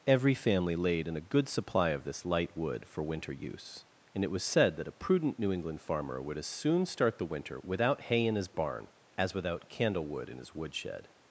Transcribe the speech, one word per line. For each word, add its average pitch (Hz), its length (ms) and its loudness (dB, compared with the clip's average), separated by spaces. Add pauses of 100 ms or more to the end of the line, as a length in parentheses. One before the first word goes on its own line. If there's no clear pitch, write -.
Every 135 260 6
family 90 420 4
laid 85 320 2
in 82 80 -4
a 76 60 -2
good 139 260 2
supply 92 440 0
of 69 140 -2
this 69 200 -8
light 85 320 0
wood 71 300 -4
for - 160 -6
winter 78 280 -4
use, - 540 -10 (300)
and 98 80 2
it 80 80 0
was 92 120 -2
said 107 340 4
that 82 100 -6
a 76 40 -8
prudent 175 460 0
New 101 140 2
England 80 280 -2
farmer 71 400 -4
would 73 200 -4
as 76 80 -8
soon 175 400 0
start - 320 0
the 92 60 0
winter 73 380 -6
without 113 380 0
hay 117 240 2
in 110 100 2
his 98 120 0
barn 62 420 -4 (260)
as 95 200 0
without 87 340 -4
candle 87 380 0
wood 67 200 -6
in 62 120 -12
his - 160 -16
woodshed. 71 540 -8 (220)